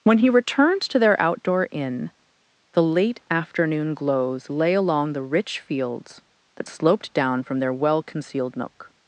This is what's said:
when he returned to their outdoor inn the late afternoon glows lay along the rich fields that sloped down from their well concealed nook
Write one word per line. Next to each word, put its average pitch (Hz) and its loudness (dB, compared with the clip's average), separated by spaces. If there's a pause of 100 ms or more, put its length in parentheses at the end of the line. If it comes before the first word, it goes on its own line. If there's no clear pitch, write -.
when 220 6
he 233 4
returned 277 2
to - -4
their 214 4
outdoor 180 0
inn 135 -6 (640)
the 170 4
late 175 0 (100)
afternoon 156 -2
glows 131 -2
lay 160 0
along 156 0
the 143 -6
rich 143 -4
fields 127 -8 (340)
that - -12
sloped - 0
down 131 0
from 135 -6
their 131 -2
well 151 0
concealed 131 -6
nook - -10 (160)